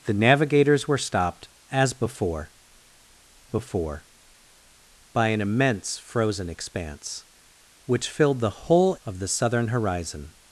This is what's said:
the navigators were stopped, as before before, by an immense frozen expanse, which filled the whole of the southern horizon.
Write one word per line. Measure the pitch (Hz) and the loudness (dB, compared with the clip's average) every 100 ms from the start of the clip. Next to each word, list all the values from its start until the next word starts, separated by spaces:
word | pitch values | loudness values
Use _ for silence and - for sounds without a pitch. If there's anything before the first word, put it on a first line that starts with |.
the | - | -2
navigators | 104 113 143 151 143 139 143 - | 2 6 6 4 4 6 4 2
were | 139 | -2
stopped, | - 101 87 - - _ - | 0 0 -2 -4 -20 _ -4
as | 135 135 | 0 0
before | - 127 - 95 80 76 _ _ - - - _ - - - | 0 -6 -2 -4 -4 -10 _ _ -20 -20 -20 _ -20 -20 -20
before, | - 107 - 95 80 73 - _ _ _ _ _ _ _ _ - _ | -6 -6 -4 -4 -4 -8 -14 _ _ _ _ _ _ _ _ -20 _
by | 120 110 | 0 0
an | 110 | 0
immense | 101 113 135 101 - - | 0 2 0 0 -6 -12
frozen | - 120 110 98 87 | -4 0 0 0 -6
expanse, | 80 - 110 80 71 - - - _ - - - _ - | -10 -10 -8 -8 -10 -14 -14 -16 _ -20 -20 -20 _ -2
which | 123 - | -2 -2
filled | - 147 131 | 2 2 2
the | 110 | -2
whole | - - 170 190 175 - | -4 2 4 4 0 -10
of | 92 | -8
the | 98 | -6
southern | - 120 117 113 | -2 0 0 0
horizon. | 120 104 90 82 76 71 - - | 0 0 -2 -6 -12 -14 -18 -20